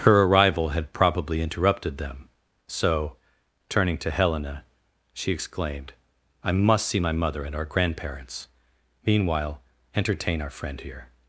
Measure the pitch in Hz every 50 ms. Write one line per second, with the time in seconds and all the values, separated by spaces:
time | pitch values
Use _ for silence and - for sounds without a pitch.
0 | - 117 107 101 98 90 95 95 98 98 78 82 82 78 73 82 76 - _ -
1 | 95 87 87 92 78 80 82 80 82 80 - 85 87 98 98 - - 85 69 69
2 | 73 67 67 69 67 _ _ _ _ _ _ _ _ - - - - 90 82 78
3 | 76 73 - _ _ _ _ _ _ _ _ _ _ _ - 107 92 90 82 78
4 | - 82 76 - 95 87 80 78 73 71 71 71 - _ _ _ _ _ _ _
5 | _ _ _ - - 98 90 80 - - - - 85 76 71 71 67 - - _
6 | _ _ _ _ _ _ _ _ - 95 90 95 101 110 110 104 - - - 98
7 | 87 82 80 80 82 80 73 76 71 73 73 76 78 76 - 92 90 85 80 -
8 | - 73 69 71 69 - - - - _ _ _ _ _ _ _ _ _ _ _
9 | _ 110 107 104 98 87 80 76 76 76 73 - _ _ _ _ _ _ - 104
10 | 101 - 95 85 - 90 85 78 76 73 - - - 73 71 69 67 67 65 67
11 | - - _ _ _